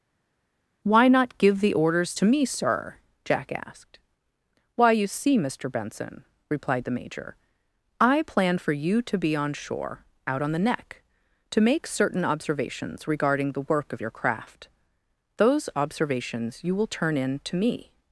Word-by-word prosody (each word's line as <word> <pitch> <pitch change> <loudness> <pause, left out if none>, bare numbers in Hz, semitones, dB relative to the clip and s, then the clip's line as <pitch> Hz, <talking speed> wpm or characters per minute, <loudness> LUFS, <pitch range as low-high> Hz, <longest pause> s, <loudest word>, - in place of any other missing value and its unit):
"Why 225 +4 +7
not 255 -1 +5
give 200 0 +5
the 210 -1 +3
orders 165 +2 +1
to 190 - -1
me, 265 +6 +5
sir?" 250 - -2 0.3
Jack - - -1
asked. - - -11 0.8
"Why, 240 -1 +7
you 215 -2 +2
see, 275 +7 +1
Mister 135 - -2
Benson," 115 -4 -8 0.2
replied 135 -4 -2
the 125 - -3
major, - - -11 0.6
"I 270 +7 +6
plan 185 - +1
for 160 - -2
you 170 +11 0
to 210 -4 -3
be 160 -4 0
on 145 0 -2
shore, 145 - -8 0.2
out 130 +1 -2
on 145 +1 -2
the 170 +6 0
neck, 245 - -3 0.5
to 220 - +2
make 260 +10 +3
certain 190 -4 0
observations 150 0 -4
regarding 140 -2 0
the 140 0 -6
work 150 -3 -1
of 115 - -8
your 110 +1 -6
craft. - - -4 0.7
Those 270 +9 +4
observations 130 -5 -3
you 180 +2 -2
will 220 +2 0
turn 160 -6 -1
in 130 +1 -3
to 175 - -6
me." 230 +6 -2
170 Hz, 160 wpm, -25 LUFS, 140-220 Hz, 0.8 s, Why